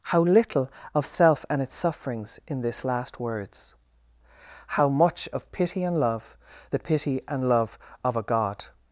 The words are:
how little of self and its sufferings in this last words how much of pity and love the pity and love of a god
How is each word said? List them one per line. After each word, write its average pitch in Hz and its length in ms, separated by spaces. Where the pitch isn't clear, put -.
how 175 180
little 170 500
of 147 100
self 165 420
and 139 140
its 131 140
sufferings 120 720
in 135 140
this 117 220
last 123 360
words 113 560
how 143 240
much 151 400
of - 220
pity 180 320
and 175 160
love 117 360
the 175 100
pity 147 480
and 131 220
love 117 300
of 123 120
a 113 60
god 107 440